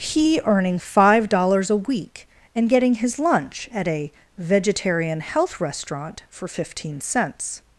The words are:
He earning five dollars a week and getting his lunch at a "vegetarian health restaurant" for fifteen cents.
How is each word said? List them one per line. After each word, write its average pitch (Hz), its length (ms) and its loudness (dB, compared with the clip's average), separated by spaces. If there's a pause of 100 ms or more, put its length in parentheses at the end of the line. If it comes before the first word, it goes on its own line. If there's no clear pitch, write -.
He 311 440 2
earning 185 340 2
five 208 500 6
dollars 190 400 2
a 214 60 4
week 208 520 -6 (280)
and 226 120 2
getting 247 280 4
his 233 240 -4
lunch 269 540 -2
at 190 120 -4
a 151 280 -4 (240)
"vegetarian 175 800 0
health 320 400 -2
restaurant" 147 720 -8
for - 180 -12
fifteen 156 540 -8
cents. - 580 -4 (180)